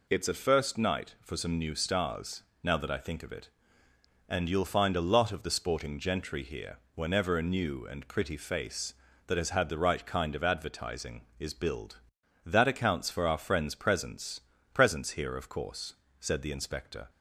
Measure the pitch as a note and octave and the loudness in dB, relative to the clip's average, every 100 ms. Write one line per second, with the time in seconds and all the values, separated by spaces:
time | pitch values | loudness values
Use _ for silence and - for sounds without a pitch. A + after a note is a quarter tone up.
0 | _ F#2 - E2+ - C3+ C3 - A2 C2+ | _ 0 0 -2 4 4 4 0 2 0
1 | - - - E2 F2 E2 D#2+ D2+ - F#2 | -4 -18 -8 -4 0 0 0 -2 0 0
2 | D#2 G1+ G#1 - _ _ E2+ D#2+ C#2+ C2+ | 0 -4 -10 -14 _ _ 0 2 2 -4
3 | - D#2+ A#1 - - _ _ _ _ _ | -4 -8 -8 -12 -14 _ _ _ _ _
4 | _ _ - F#2 E2+ F#2+ F2+ G2+ G2 F2+ | _ _ -4 -2 2 2 2 2 4 2
5 | E2+ A#2 A2 F#2+ E2+ - F2+ D#2+ D#2 D2 | 4 4 4 -2 -4 -2 0 0 -2 -4
6 | F2+ F#2 - D2 C2+ C2 G1+ - _ - | -2 -2 -2 -8 -6 -10 -10 -14 _ -4
7 | E2 G2 F#2 E2+ E2+ F#2 E2 C2+ G#1+ C#2+ | 2 2 4 2 2 2 0 -2 -8 -12
8 | - - G2 D2+ - F2 A#1+ - - - | -6 -4 -2 -6 -4 -4 -4 -8 -10 -10
9 | - _ - F2 D#2+ F#2 D#2+ D#2 F2 E2+ | -20 _ -2 0 2 0 0 2 2 2
10 | - F2+ D#2+ D2 F2 F2 D2+ - A#1+ A#1+ | -2 0 0 0 0 0 -4 -8 -8 -8
11 | B1 A#1+ - - D#2 - E2+ A#1+ G#1 - | -10 -14 -18 -8 -8 -2 -2 -2 -8 -18
12 | _ _ _ _ E2+ G2+ C3+ B2+ A#2 F2 | _ _ _ _ 2 4 4 4 2 2
13 | - - E2+ D#2 - F#2 D2+ - - F#2 | -2 0 2 2 2 0 0 -2 2 2
14 | B1 - - - _ _ _ - B2 D2 | 0 -10 -12 -12 _ _ _ 6 6 6
15 | - - C2+ B1+ - - G#1 - - - | -4 -4 -4 -4 -6 -6 -6 -8 -12 -14
16 | _ _ - D#2 C#2+ C#2 - C#2 - - | _ _ -2 -2 -2 -6 -6 -8 -8 -14
17 | A1 _ | -14 _